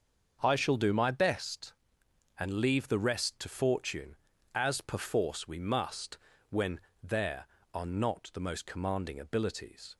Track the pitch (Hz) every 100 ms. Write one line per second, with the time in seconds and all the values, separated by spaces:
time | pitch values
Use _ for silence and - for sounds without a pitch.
0 | _ _ _ _ 120 139 - 127 107 107
1 | 123 131 185 117 - - - _ _ _
2 | _ _ _ - 92 101 123 135 - 107
3 | 117 117 - _ - - 131 123 - 73
4 | 69 - _ _ _ - 131 139 - -
5 | - 120 82 - - 80 92 123 80 -
6 | - - - _ _ 104 98 87 _ _
7 | 92 110 95 67 - _ _ 87 87 95
8 | 117 - - - 90 80 - 90 95 95
9 | 85 71 71 113 107 - - - -